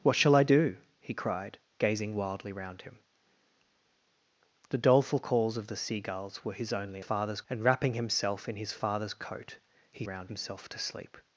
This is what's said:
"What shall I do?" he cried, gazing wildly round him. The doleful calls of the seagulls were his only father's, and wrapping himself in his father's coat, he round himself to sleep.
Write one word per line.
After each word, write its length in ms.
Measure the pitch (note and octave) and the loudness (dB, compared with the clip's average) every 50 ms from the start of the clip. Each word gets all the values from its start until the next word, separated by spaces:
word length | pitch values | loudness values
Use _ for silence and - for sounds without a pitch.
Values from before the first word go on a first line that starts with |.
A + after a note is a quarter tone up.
| _ | _
"What 120 | D3 B2 | 4 4
shall 200 | - - D#3 C#3+ | 6 6 8 8
I 80 | C#3+ C#3 | 8 8
do?" 340 | C#3 C#3 D3 E3 B2 F#2 - _ _ _ _ | 8 6 6 6 4 -2 -6 _ _ _ _
he 140 | - - A2 | -10 -8 -8
cried, 460 | - - A2+ F#2 F2+ G2 G#2 - - _ _ _ | -4 -4 -4 -4 -4 -6 -8 -12 -18 _ _ _
gazing 380 | _ - G#2+ A2 G#2+ G#2+ G#2+ G#2+ | _ 2 2 2 0 -2 -4 -2
wildly 360 | G#2 G2 F#2+ G2 G2 - G2+ | -2 -2 -2 -4 -6 -8 -10
round 300 | F#2+ G2 F#2+ F#2 F#2+ F#2+ | -8 -8 -8 -10 -10 -14
him. 180 | - - - - _ _ _ _ _ _ _ _ _ _ _ _ _ _ _ _ _ _ _ _ _ _ _ _ _ _ _ _ _ _ _ _ _ _ | -16 -18 -20 -20 _ _ _ _ _ _ _ _ _ _ _ _ _ _ _ _ _ _ _ _ _ _ _ _ _ _ _ _ _ _ _ _ _ _
The 80 | - | -4
doleful 420 | B2+ A#2+ C3+ B2+ C#3 C3 - - C3 | 4 6 8 8 8 6 2 -2 -2
calls 380 | - - B2+ A#2 A2+ A2+ A2 | 0 2 2 2 2 2 -2
of 100 | A#2 G#2 | -4 -6
the 80 | G#2 G#2+ | -6 -8
seagulls 680 | - - - A#2 G#2 G2+ - F#2+ F#2+ G2 G2 - - - | -8 -6 -4 -6 -4 -4 -6 -6 -6 -8 -10 -12 -8 -8
were 100 | A2+ F#2+ | -8 -6
his 200 | - A#2 G#2 A#2 | -6 -4 -4 -4
only 300 | G2+ G2+ G2 F#2+ G2 | -4 -4 -6 -10 -12
father's, 420 | F#2 - A2 G#2 G#2+ G#2+ G#2+ G2+ - _ | -6 -4 -2 -2 -2 -2 -4 -8 -8 _
and 140 | C3 A2 A2 | -8 2 4
wrapping 300 | B2 B2+ - - C3 A2+ | 2 4 4 0 -2 0
himself 540 | A#2+ A#2 A2 - - - G2+ G2+ G2 - | -2 -2 -2 -2 0 0 0 -2 -2 -6
in 80 | - G#2+ | -8 -8
his 160 | G2+ G#2+ G2+ | -6 -8 -8
father's 420 | - - - G#2+ G#2 G#2+ G#2+ G2 - | -6 -4 -2 -2 -2 -2 -4 -6 -8
coat, 460 | _ - - G2 - - - - - _ _ _ _ _ _ | _ -10 -10 -10 -12 -12 -14 -18 -20 _ _ _ _ _ _
he 140 | - - | -12 -10
round 300 | A2+ G2 F#2+ F#2 F#2 | -8 -8 -8 -8 -10
himself 440 | G2+ A2 - - - G2+ F#2+ - - | -10 -8 -8 -8 -8 -10 -10 -10 -12
to 80 | - | -10
sleep. 400 | - - - - - - - - - _ _ _ | -8 -8 -8 -8 -10 -12 -14 -20 -20 _ _ _